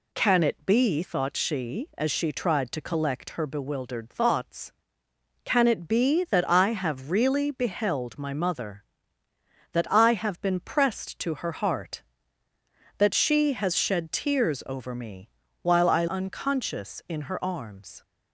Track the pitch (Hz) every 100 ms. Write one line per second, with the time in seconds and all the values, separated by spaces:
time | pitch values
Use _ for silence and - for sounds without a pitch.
0 | _ - 220 185 156 - - 226 247 151
1 | 175 156 135 - - 143 120 156 311 -
2 | 156 - 160 - 180 151 135 - - 165
3 | 156 127 - - 151 147 135 139 127 120
4 | 110 - 240 143 - - - _ _ _
5 | _ _ _ _ - 247 240 233 170 226
6 | 262 320 349 185 - 180 196 214 180 131
7 | 135 190 262 277 285 269 247 - 214 143
8 | 123 - 143 143 180 151 107 104 _ _
9 | _ _ _ _ _ _ _ 165 170 208
10 | 226 208 214 175 196 185 - - 269 -
11 | - - 175 151 170 156 202 127 - -
12 | _ _ _ _ _ _ _ _ _ _
13 | 214 - - 302 294 240 196 - - 180
14 | 165 - 285 285 202 139 - 131 127 123
15 | 117 92 107 _ _ _ 170 175 175 143
16 | 170 185 190 - 277 277 - 120 98 -
17 | - 156 139 185 185 175 110 98 - -
18 | _ _ _